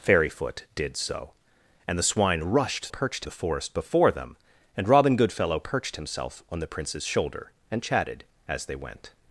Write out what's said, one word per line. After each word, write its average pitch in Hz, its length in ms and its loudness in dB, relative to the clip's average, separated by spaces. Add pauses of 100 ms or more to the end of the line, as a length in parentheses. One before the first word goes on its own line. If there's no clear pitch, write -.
Fairyfoot 78 720 2
did 71 240 -6
so, - 340 -8 (560)
and 90 120 -2
the 82 40 0
swine 92 380 2
rushed 104 460 0
perched - 380 -6
the - 60 -10
forest - 440 -4
before 165 360 4
them, 65 260 -10 (380)
and 101 140 -2
Robin 139 260 8
Goodfellow 92 440 2
perched - 380 -6
himself - 540 -8
on 82 80 -4
the 80 80 -4
Prince's - 380 -8
shoulder, - 480 -4 (180)
and 110 120 -2
chatted 82 420 -4 (240)
as 67 160 -6
they 69 120 -8
went. 65 360 -14 (180)